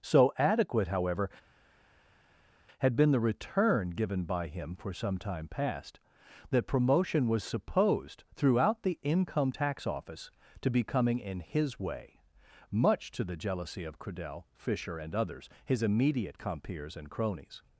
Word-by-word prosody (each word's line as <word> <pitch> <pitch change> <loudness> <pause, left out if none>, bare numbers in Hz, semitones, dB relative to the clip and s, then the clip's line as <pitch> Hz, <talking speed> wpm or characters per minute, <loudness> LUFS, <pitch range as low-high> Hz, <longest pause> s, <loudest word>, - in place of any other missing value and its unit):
So 130 +1 +7
adequate, 200 - +3
however, 90 +2 0 1.5
had 130 -3 +3
been 150 +1 +7
the 130 - +5
return 115 - +2
given 95 0 -2
by 85 -1 -2
him 80 +3 -8
for 95 - -7
some 95 +1 -3
time 90 -5 -6
past, - - -4 0.5
that 125 -2 +3
promotion 135 +2 +3
was 115 -4 +1
supposed - - 0
throughout 145 - +4
the 185 -3 0
Income 150 -3 +1
tax 145 +1 -2
Office - - -6 0.3
to 135 - +2
be 120 -1 +3
coming 120 0 +2
in 95 -4 -7
his 145 - -1
way, - - -8 0.5
much - - +3
to - - -3
the 90 -1 -6
jealousy 90 0 -5
of 80 -1 -10
Cradell, - - -9
Fisher, 80 - -4
and 80 0 -9
others, - - -3 0.2
his 125 -3 +1
immediate 115 +2 +2
compeers 75 +1 -7
and 75 -3 -12
cronies. 105 -1 -4
115 Hz, 145 wpm, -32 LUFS, 90-135 Hz, 1.5 s, So